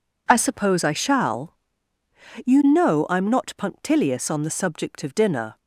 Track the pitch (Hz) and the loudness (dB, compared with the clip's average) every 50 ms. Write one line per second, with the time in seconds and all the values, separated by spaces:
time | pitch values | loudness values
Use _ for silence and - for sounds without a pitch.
0 | _ _ _ _ _ - 247 226 - 269 - - 208 196 185 170 - 147 151 - | _ _ _ _ _ 2 2 2 2 -4 -4 -2 0 0 0 0 0 -2 -2 -2
1 | - - 277 262 185 123 110 117 180 175 _ _ _ _ _ _ _ _ _ _ | -2 0 0 0 0 0 -2 -4 -8 -12 _ _ _ _ _ _ _ _ _ _
2 | _ _ _ _ - - - 226 - 247 254 285 285 277 294 339 359 262 160 147 | _ _ _ _ -20 -20 -20 -8 0 4 4 6 6 6 4 4 4 4 2 2
3 | 151 - 175 185 190 208 247 254 - - - - - 185 - _ - - 311 311 | 0 0 -2 -2 0 0 -2 -2 -2 -6 -10 -8 -8 -8 -8 _ -4 -2 0 0
4 | 214 139 127 123 - - 165 147 151 156 - - - 180 156 - 175 - - - | 2 0 -2 -4 -4 -4 -4 -4 -4 -4 -4 -4 -4 -6 -4 -6 -10 -10 -8 -10
5 | - 139 - - 220 208 156 123 113 110 - _ _ | -12 -6 0 0 0 2 0 -2 -4 -8 -12 _ _